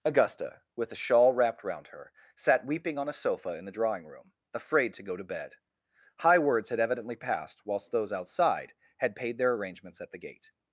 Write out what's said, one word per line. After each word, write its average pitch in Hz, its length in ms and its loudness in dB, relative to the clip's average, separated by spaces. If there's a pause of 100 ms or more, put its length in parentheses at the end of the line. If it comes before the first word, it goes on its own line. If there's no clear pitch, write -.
Augusta, 127 580 0 (140)
with 117 160 -4
a 110 40 -12
shawl 123 360 6
wrapped 120 320 0
round 85 260 -6
her, 71 220 -18 (240)
sat 131 300 2
weeping 156 320 -4
on 139 100 -4
a 147 60 -6
sofa 92 420 -2
in 85 100 -12
the 98 60 -10
drawing 101 340 -2
room, 67 280 -20 (180)
afraid 123 440 0
to - 80 -16
go 95 120 -4
to 95 80 -10
bed. 85 300 -8 (680)
High 170 200 6
words 127 300 2
had 117 100 -2
evidently 117 360 -2
passed 107 500 -6
whilst 101 260 -4
those 107 200 0
outside 92 640 0 (240)
had 117 180 -2
paid 117 240 -6
their 127 160 2
arrangements 92 460 -8
at 90 120 -12
the 90 60 -14
gate. 76 340 -16 (220)